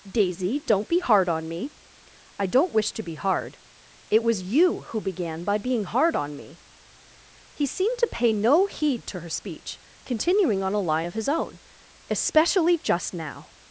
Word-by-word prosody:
"Daisy, 190 Hz, -, 0 dB
don't 210 Hz, -4 st, +2 dB
be 345 Hz, -, +2 dB
hard 205 Hz, -, +4 dB
on 160 Hz, -1 st, -2 dB
me." 170 Hz, -, -6 dB, 0.7 s
"I 200 Hz, -, +1 dB
don't 260 Hz, -, +2 dB
wish 215 Hz, -1 st, +2 dB
to 220 Hz, -, -6 dB
be 165 Hz, -4 st, -7 dB
hard. 190 Hz, +4 st, -2 dB, 0.5 s
It 220 Hz, +2 st, +4 dB
was 230 Hz, -4 st, +1 dB
you 290 Hz, -, +3 dB
who 220 Hz, -, -4 dB
began 170 Hz, -4 st, -5 dB
by 205 Hz, +2 st, +1 dB
being 235 Hz, +1 st, -1 dB
hard 260 Hz, -, +1 dB
on 145 Hz, 0 st, -3 dB
me." 145 Hz, +4 st, -15 dB, 0.9 s
He 290 Hz, -, -1 dB
seemed 420 Hz, -, -1 dB
to 475 Hz, -1 st, +2 dB
pay 235 Hz, -1 st, +1 dB
no 245 Hz, -, +4 dB
heed 295 Hz, -, -2 dB
to 180 Hz, -, -6 dB
her 170 Hz, 0 st, -11 dB
speech, -, -, -7 dB, 0.3 s
continuing 255 Hz, -, +1 dB
on 190 Hz, +1 st, -1 dB
a 210 Hz, -, +1 dB
line 165 Hz, -2 st, 0 dB
of 175 Hz, -, -7 dB
his 220 Hz, +3 st, -3 dB
own 315 Hz, -, -2 dB, 0.5 s
"Especially 340 Hz, +2 st, +3 dB
just 180 Hz, -, -1 dB
now!" 160 Hz, -4 st, -8 dB
215 Hz, 180 wpm, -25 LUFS, 180-290 Hz, 0.9 s, hard